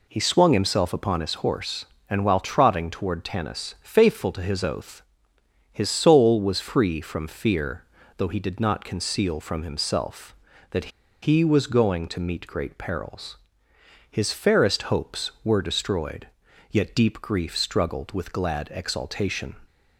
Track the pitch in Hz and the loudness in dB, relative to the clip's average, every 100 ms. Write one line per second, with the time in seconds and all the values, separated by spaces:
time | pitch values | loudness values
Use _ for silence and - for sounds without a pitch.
0 | _ 110 - - 180 107 98 107 87 - | _ -4 2 6 6 6 4 0 0 -2
1 | 104 87 78 - 117 71 - - - _ | -2 -2 -2 -4 -4 -4 -8 -10 -14 _
2 | _ 101 101 95 - - 131 90 82 - | _ 0 2 2 2 4 4 4 -6 -4
3 | 98 85 - 98 73 - - - - - | -4 -4 -4 -6 -6 -8 -12 -16 0 6
4 | 226 - 98 87 92 95 90 55 - - | 6 4 -4 -4 -4 -2 -2 -4 -12 -20
5 | _ _ _ _ _ _ _ - 101 - | _ _ _ _ _ _ _ -6 -4 4
6 | 175 151 113 113 98 92 - 143 98 80 | 8 8 8 4 0 -2 -2 0 0 -2
7 | - - 78 - 113 87 71 - _ _ | -8 -8 -8 -2 0 0 -2 -8 _ _
8 | - - 95 101 95 90 107 98 - 90 | -20 -6 -4 -2 -6 -2 -2 -2 -6 -8
9 | - - 92 78 - 82 80 73 - 87 | -4 -2 -2 -4 -6 -8 -6 -6 -4 -2
10 | - - - - _ - _ 92 - _ | -4 -12 -20 -20 _ -20 _ -6 -6 _
11 | _ _ - 156 165 151 - 120 107 87 | _ _ 2 2 4 2 4 2 4 0
12 | 82 - 87 85 - 82 69 - - 85 | -4 -6 -4 -6 -6 -6 -6 -8 -6 -6
13 | - - - - _ _ _ _ _ - | -8 -14 -16 -18 _ _ _ _ _ -20
14 | _ - 104 - - 214 107 - - 92 | _ -4 -4 0 2 4 4 0 -2 -4
15 | - - - _ 110 104 90 - - 92 | -4 -10 -12 _ 0 0 0 -6 -2 -4
16 | 73 - - _ _ _ _ 107 92 - | -4 -10 -16 _ _ _ _ 0 0 2
17 | 113 - - 101 82 - - 104 82 71 | 2 0 -4 -2 -2 -4 0 0 0 -4
18 | 69 95 - 107 90 76 76 - - - | -6 -8 -6 -4 -2 -4 -6 -8 -6 -6
19 | 65 - 98 - 69 - - _ _ | -8 -4 -4 -4 -10 -14 -20 _ _